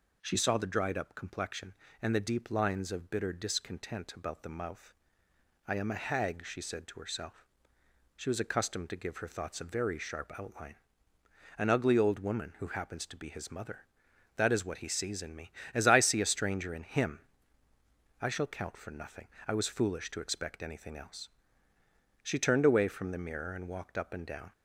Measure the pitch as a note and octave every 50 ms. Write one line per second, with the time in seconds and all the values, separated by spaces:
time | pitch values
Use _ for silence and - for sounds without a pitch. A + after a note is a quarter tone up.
0 | _ _ _ _ - - F3+ F#3 - C3+ A2+ A2 G#2 F#2 G2+ A2+ F#2+ F#2+ F#2 F2+
1 | D#2 _ - - - F2+ - - F#2+ - - - - F#2 - _ - - - _
2 | - A2+ A2+ G#2+ G2+ G#2+ A#2 A#2 A2+ - A2 G#2+ G#2+ G2+ F#2+ F#2+ F#2+ F#2 G2+ F2
3 | E2+ - - G#2 G2 F#2+ F2 F2 - E2+ - - - - F#2+ - - - A#2 G2+
4 | F2 - - - E2+ D#2+ D#2 _ - E2 D#2+ E2 F2 E2+ F#2+ - - - _ _
5 | _ _ _ _ _ _ _ _ _ _ _ _ _ - G2+ G2+ G2+ A2 G#2+ -
6 | - - D3 C3 A2 F#2 E2+ E2+ E2 - - F2+ E2+ - - E2 D#2+ - - -
7 | D2+ - - - E2 D#2+ - - _ _ _ _ _ _ _ _ _ _ _ _
8 | _ _ _ - - C3 A#2+ A2 G#2+ - - A#2 A2 - - F#2+ F2 E2 - F2
9 | - F2 E2 - - E2 - - D#2+ D#2 - - - E2+ F2 A#2 A#2+ G#2+ E2+ D2+
10 | - - - D#2 - - - - G2 F#2 - - D#2 D2 C#2+ _ _ _ _ _
11 | _ _ _ _ _ _ _ - - - - - G#2 A2 A2+ B2+ B2 B2+ B2 A#2
12 | G#2+ G#2 G2+ F#2+ F#2+ G2+ A2+ A2+ D#2 - - - G2 F2 - G2 F2 - F#2 D#2+
13 | - - - F2+ E2 D2+ - D#2 - - E2 F2+ A2 - - - - _ _ _
14 | _ _ _ _ _ _ _ - A2 A#2 A#2+ G#2 F#2 F#2 F2 - - - - -
15 | F#2+ F#2+ G#2 F#2 F2 D#2+ D#2+ D#2+ E2 - _ - - - - A#2 G#2+ A#2 A#2 C3
16 | B2 - - G#2+ G2+ - - - G#2+ G2 G2 F#2+ F2+ F2+ E2 E2 E2 - - D3
17 | B2 E2 D2 - - _ _ _ _ _ _ _ _ _ _ _ _ _ _ _
18 | _ _ _ _ A2+ B2+ - - D3 - - - G2 E2+ - - - F2 D2+ D2
19 | D2 - - - - - - - - - G#2+ G#2+ G2+ - - - A#2+ G#2 F2+ D#2+
20 | - - - E2+ - - - - E2+ D#2 - - E2 D#2+ D#2+ - - E2+ D#2 D2
21 | - - - - - - _ _ _ _ _ _ _ _ _ _ _ _ _ _
22 | _ _ _ _ _ - - C3+ - - B2 C3+ C#3+ D3 B2 G#2+ G2+ F#2+ - -
23 | G2+ F#2 F2+ F2 F2 E2 D#2+ D2+ D#2 F2+ F#2 F#2 F#2 F2 F2+ F#2 F#2 - _ F#2+
24 | E2+ - - F2+ E2+ - D2+ C#2+ D2 F#2 _ _